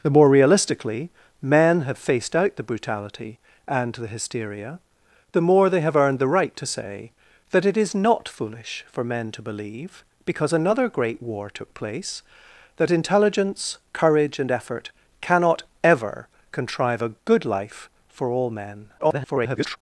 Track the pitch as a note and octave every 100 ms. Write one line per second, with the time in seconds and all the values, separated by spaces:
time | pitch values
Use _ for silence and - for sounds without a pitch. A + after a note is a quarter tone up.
0 | D#3 D3 C#3+ C#3 C3+ G3 - - - A2
1 | E3+ _ _ _ C3+ D3 E3 F3 C3+ B2+
2 | - B2+ - D#3+ G3 - A2 A2 - G#2+
3 | G2+ - A2+ A2+ _ _ - C3+ A#2+ A2+
4 | A2+ A2 - A#2+ G#2+ G2+ G#2+ E3+ _ _
5 | _ _ _ F#3 E3+ F#3+ F#3+ F3+ D#3 D3+
6 | C#3 C3 C3 F3+ E3+ - C3+ - G#2 G2+
7 | A2+ _ _ _ _ F#3 G3 G3+ G#3 G3
8 | G#3+ A3+ - - A2 A2+ - - - -
9 | A#2+ A#2+ A2+ A2 A2 G#2 G#2 A2+ E3+ -
10 | _ _ - - D3+ E3 E3+ A3+ B3 -
11 | A#2 - A#2 G#2 G2+ - - - A2 B2
12 | - - _ - - - _ _ E3 E3+
13 | - G3+ G#3 G3+ G3 - - - _ -
14 | D#3+ D3+ D3 - C3 A#2+ - A#2+ - _
15 | _ _ - F3 E3+ - - _ E3 D#3+
16 | G#2+ - - _ _ - B2 - B2+ A#2
17 | A#2 G#2+ - A3+ A#2+ G2 G#2 - - _
18 | _ - B2+ B2 B2 A2 G2+ G#2 G#2+ _
19 | D3+ C3+ B2+ C#3 A#2 B2+ - -